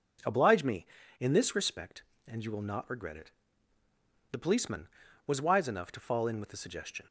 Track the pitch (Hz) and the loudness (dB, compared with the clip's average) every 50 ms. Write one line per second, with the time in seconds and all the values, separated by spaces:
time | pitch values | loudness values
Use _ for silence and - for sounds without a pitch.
0 | _ _ _ - - 123 104 120 147 196 226 190 143 135 107 87 - _ - - | _ _ _ -6 -4 0 4 6 8 8 6 6 4 -2 -2 -2 -8 _ -20 -20
1 | - - - _ 127 127 143 202 262 - - 202 190 - - - 82 - - - | -20 -20 -10 _ 0 4 4 4 4 2 0 -2 -2 -2 -6 -8 -14 -14 -16 -20
2 | - _ _ _ _ - - 113 107 110 107 104 104 101 101 104 - - 127 120 | -20 _ _ _ _ -10 -8 -6 -6 -4 -4 -4 -4 -4 -4 -4 -4 -6 -8 -8
3 | 98 80 78 78 80 - _ _ _ _ _ _ _ _ _ _ _ _ _ _ | -6 -10 -10 -12 -16 -18 _ _ _ _ _ _ _ _ _ _ _ _ _ _
4 | _ _ _ _ _ _ - 120 - 160 208 247 - - 110 78 87 - _ - | _ _ _ _ _ _ -10 -4 2 2 2 2 2 -2 -6 -8 -8 -16 _ -20
5 | - - - _ _ - 143 135 143 165 185 202 165 127 107 90 87 - - 107 | -20 -20 -20 _ _ -2 -2 0 4 4 4 4 4 0 -4 -4 -6 -8 -12 -16
6 | - - 123 117 113 117 113 107 104 - 104 - - 87 85 80 76 - - - | -4 -2 0 2 2 0 0 -4 -6 -8 -10 -12 -12 -10 -10 -10 -10 -10 -12 -14
7 | - - | -14 -12